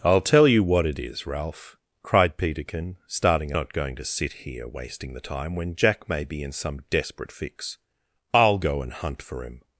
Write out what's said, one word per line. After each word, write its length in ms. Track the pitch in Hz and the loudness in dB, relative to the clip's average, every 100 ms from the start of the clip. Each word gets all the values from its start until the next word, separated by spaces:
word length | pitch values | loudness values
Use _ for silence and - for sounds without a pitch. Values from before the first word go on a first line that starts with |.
"I'll 180 | 87 95 | 6 4
tell 260 | - 151 151 | 6 6 8
you 160 | 113 | 6
what 240 | 90 90 80 | 4 2 2
it 100 | 67 | -2
is, 300 | 62 - - | -8 -10 -6
Ralph," 500 | 71 80 - - _ _ _ | -6 -6 -10 -20 _ _ _
cried 360 | - 101 90 - | 2 4 4 2
Peterkin, 600 | 85 76 73 82 87 90 | -4 -4 -8 -8 -8 -12
starting 480 | _ - 90 80 73 | _ 0 2 2 0
not 200 | 71 69 | -4 -4
going 220 | 82 69 64 | -4 -6 -6
to 80 | |
sit 400 | 64 - 71 - | -8 -4 -6 -6
here 220 | - 62 58 | -12 -12 -10
wasting 480 | 67 64 - 67 | -12 -12 -12 -12
the 60 | 64 | -12
time 340 | - 69 76 | -8 -8 -6
when 220 | 87 87 85 | -4 -6 2
Jack 320 | 110 104 - | 2 2 -4
may 160 | 78 | -6
be 180 | 71 76 | -4 -8
in 100 | 69 | -8
some 280 | - - 69 - | -6 -8 -8 -2
desperate 400 | 82 - - - | -2 -2 -12 -14
fix. 480 | - 73 - - - _ _ _ _ _ | -10 -12 -10 -16 -16 _ _ _ _ _
I'll 240 | 120 113 101 | 4 4 4
go 240 | 82 71 | 0 -2
and 100 | 64 | -6
hunt 300 | - 80 71 | -6 -8 -8
for 220 | - 64 | -10 -10
him." 180 | 62 60 _ | -10 -14 _